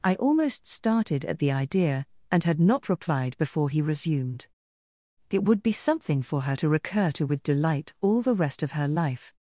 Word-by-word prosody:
I 185 -1 +3
almost 290 +4 +1
started 220 - +1
at - - -5
the 145 -1 +2
idea, 135 +1 0 0.3
and 175 -2 +3
had 170 -2 +1
not 225 +10 +3
replied 140 -8 -2
before 155 -1 -1
he 155 +2 0
resumed: 145 -4 -2 0.8
"It 195 0 0
would 215 0 +3
be 225 - +2
something 210 - +1
for 140 +2 -3
her 135 0 -2
to 155 - 0
recur 170 +5 +1
to 150 +2 -2
with 145 0 -2
delight 150 0 0
all 210 +5 +3
the 250 0 +2
rest 160 -7 0
of 150 -3 -3
her 145 -2 -2
life." 150 -5 -3
155 Hz, 190 wpm, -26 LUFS, 140-195 Hz, 0.8 s, I